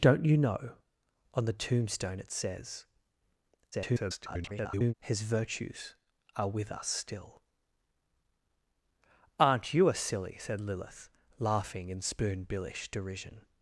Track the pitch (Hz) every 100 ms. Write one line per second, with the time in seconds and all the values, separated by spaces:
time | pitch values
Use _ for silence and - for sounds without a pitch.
0 | 139 139 156 151 135 95 123 - _ _
1 | _ _ _ - 113 107 - 120 110 -
2 | 95 95 - - 98 90 - - - _
3 | _ _ _ _ _ _ _ - 95 123
4 | 98 - - 87 87 104 101 101 120 117
5 | - 104 107 113 110 - - - - -
6 | _ _ _ - 101 107 104 - - -
7 | - 101 107 - _ _ _ _ _ _
8 | _ _ _ _ _ _ _ _ _ _
9 | _ _ _ - 143 127 - 151 180 -
10 | - 104 90 - - 104 101 92 - -
11 | - _ _ _ 110 107 98 95 90 92
12 | - - 107 95 92 101 90 - - 107
13 | 95 95 92 104 _ _